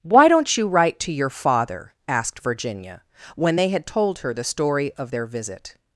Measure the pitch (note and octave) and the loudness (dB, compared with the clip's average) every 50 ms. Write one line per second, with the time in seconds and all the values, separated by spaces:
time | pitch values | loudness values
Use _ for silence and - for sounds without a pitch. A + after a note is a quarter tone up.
0 | _ E3 G#3+ B3+ D4 E4 E4 D#4+ D4 - - A#3+ G#3+ G3+ F3+ F3 E3+ E3+ - _ | _ 6 8 8 8 8 6 4 4 0 -2 -2 -2 2 4 4 4 4 0 _
1 | - F#3 D#3 C#3 C#3 C3+ - - - C#3+ B2+ A#2 A#2+ - F#2 F2 - - _ _ | -8 -6 -2 -2 -2 -2 -4 -2 0 2 2 2 0 -2 -6 -14 -14 -18 _ _
2 | _ - C3+ A#2+ A2+ - _ - - B2+ A#2+ A2+ - A#2+ G#2 F#2+ F#2 F#2 F2+ - | _ -2 -2 -2 -2 -4 _ -6 -6 -4 -4 -4 -6 -8 -8 -8 -12 -14 -18 -20
3 | _ _ _ _ - - - - D#3+ E3+ E3 F3 F#3 F#3+ G3 E3+ - - - A3 | _ _ _ _ -20 -18 -6 -2 -2 0 2 0 0 0 -2 -4 -6 -4 -2 -2
4 | G#3+ G3+ F3+ - - C3 A#2 A#2+ A#2+ - - - D3+ D3 C#3+ C#3+ C#3+ C#3 - - | -2 -2 -4 -6 -6 -6 -6 -6 -8 -8 -4 -2 -2 -2 0 -2 -4 -6 -6 -10
5 | C3+ A#2 B2+ A#2+ A#2 A2+ A#2+ A#2 A2 G#2 F#2+ F#2+ _ - - _ _ _ _ | -10 -8 -6 -8 -8 -8 -8 -10 -10 -10 -14 -14 _ -20 -20 _ _ _ _